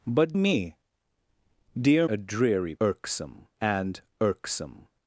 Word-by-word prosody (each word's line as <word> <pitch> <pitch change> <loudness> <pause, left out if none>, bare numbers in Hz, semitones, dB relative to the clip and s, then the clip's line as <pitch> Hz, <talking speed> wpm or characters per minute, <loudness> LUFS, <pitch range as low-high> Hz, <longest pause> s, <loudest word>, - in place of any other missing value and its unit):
But, 155 +7 +3
me! 150 - +2 1.0
Dear 150 +6 +6
a 105 - -1
dreary 100 -5 0
irksome - - -3
and 95 -3 -1 0.2
irksome. - - -3
105 Hz, 95 wpm, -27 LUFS, 95-155 Hz, 1.0 s, Dear